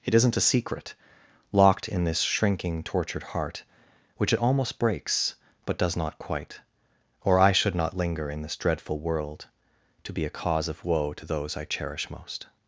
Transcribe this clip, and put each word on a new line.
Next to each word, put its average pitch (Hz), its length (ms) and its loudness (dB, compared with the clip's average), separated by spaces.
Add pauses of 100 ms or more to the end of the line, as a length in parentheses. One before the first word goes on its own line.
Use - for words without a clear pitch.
It 104 120 0
isn't 117 220 6
a 98 40 2
secret, - 540 -2 (560)
locked 98 360 6
in 92 160 0
this 82 180 0
shrinking, 87 640 -2
tortured 82 420 -4 (100)
heart, 78 300 -4 (520)
which 104 160 2
it 113 60 2
almost 131 400 0
breaks, - 560 -2 (300)
but 82 140 -2
does 87 180 0
not 80 220 -4
quite, - 420 -8 (640)
or 92 160 6
I 98 120 8
should 92 220 0
not 85 220 0
linger 82 340 -2
in 76 120 -6
this 78 140 -8
dreadful 80 440 -2
world 78 480 -4 (560)
to - 80 -10
be 80 120 -4
a 73 60 -4
cause 80 380 -2
of 78 160 -8
woe 78 300 0
to - 120 -14
those 76 320 -6
I 76 80 -8
cherish - 460 -8
most." - 380 -12 (200)